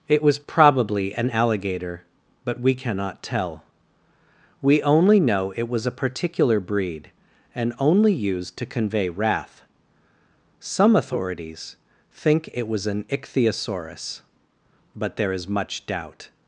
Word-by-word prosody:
It 150 0 +4
was 145 -1 +4
probably 125 -11 +4
an 125 +2 -1
alligator, 95 -7 -1 0.4
but 120 0 -3
we 130 +2 +3
cannot 105 -7 -5
tell; - - -4 1.0
we 140 +2 +5
only 170 +9 +6
know 95 - +1
it 115 0 -3
was 120 -2 -2
a 125 - 0
particular 130 -3 0
breed, 95 -5 -4 0.4
and 120 -1 -2
only 195 +10 +5
used 95 - -4
to 120 - -5
convey 110 -5 -1
wrath. 105 +6 -2 1.0
Some 215 +3 +4
authorities 90 - -3 0.4
think 155 +1 +1
it 120 -2 -4
was 105 -2 -3
an 105 0 -3
ichthyosaurus, 130 -5 -3 0.7
but - - -5
there 100 -3 -1
is 95 -1 -5
much 100 -1 -4
doubt. - - -8
115 Hz, 125 wpm, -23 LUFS, 100-140 Hz, 1.0 s, only